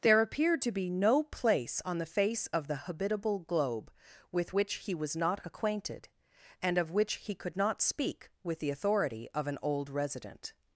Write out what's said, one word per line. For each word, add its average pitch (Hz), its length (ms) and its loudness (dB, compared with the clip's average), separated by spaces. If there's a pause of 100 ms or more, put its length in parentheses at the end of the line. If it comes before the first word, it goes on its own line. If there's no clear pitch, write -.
There 220 200 8
appeared 294 420 2
to 240 100 0
be 185 180 -2
no 208 340 4
place 170 600 0
on 175 140 -2
the 165 80 -2
face 214 420 0
of 151 200 -2
the 151 80 -2 (120)
habitable 202 520 -2
globe 139 520 0 (400)
with 175 220 -2
which 196 240 0
he - 180 -4
was 151 220 -4
not 170 300 0
acquainted, - 640 -4 (520)
and 180 160 2
of 160 140 2
which 208 240 2
he - 180 -8
could 175 240 -6
not 202 240 0
Speak - 480 -2 (140)
with 165 160 -2
the 147 100 0
authority 143 640 0
of 143 140 -2
an 143 140 -4
old 143 280 -2
resident. 135 640 -6 (220)